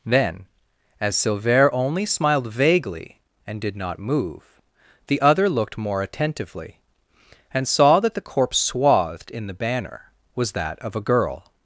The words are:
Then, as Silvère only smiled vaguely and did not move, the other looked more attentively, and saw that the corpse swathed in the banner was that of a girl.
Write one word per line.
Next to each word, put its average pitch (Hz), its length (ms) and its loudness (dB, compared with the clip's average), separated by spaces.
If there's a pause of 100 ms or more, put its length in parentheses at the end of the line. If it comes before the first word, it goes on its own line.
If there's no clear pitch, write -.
Then, 101 400 0 (540)
as 104 160 -2
Silvère 117 560 2
only 143 340 -2
smiled 147 460 -2
vaguely 131 680 0 (280)
and 107 160 -8
did 101 140 -4
not 92 240 -6
move, 104 420 -4 (680)
the 139 140 0
other 156 280 4
looked 120 280 -2
more 101 240 -2
attentively, 98 800 -6 (760)
and 131 140 -2
saw 151 320 6
that 220 140 0
the - 80 -6
corpse - 360 0
swathed 107 720 0
in 110 180 -8
the 98 60 -8
banner 113 580 -6 (240)
was - 180 -2
that 80 260 -6
of 110 160 -8
a 110 60 -2
girl. 107 500 0 (140)